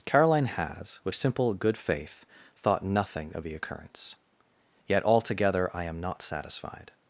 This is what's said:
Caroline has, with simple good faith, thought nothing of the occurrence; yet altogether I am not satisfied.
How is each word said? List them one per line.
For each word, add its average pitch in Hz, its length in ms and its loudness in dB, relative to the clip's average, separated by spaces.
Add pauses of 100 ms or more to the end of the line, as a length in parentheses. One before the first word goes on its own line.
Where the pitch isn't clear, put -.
Caroline 151 400 6
has, 87 580 -6
with 95 120 -2
simple 123 420 2
good 107 240 0
faith, - 480 -4 (300)
thought - 260 2
nothing 95 520 -2
of 82 120 -8
the 80 100 -8
occurrence; - 600 -10 (720)
yet 98 180 2
altogether 101 720 2
I 87 80 -4
am 82 160 -6
not 90 240 -6
satisfied. - 680 -10 (180)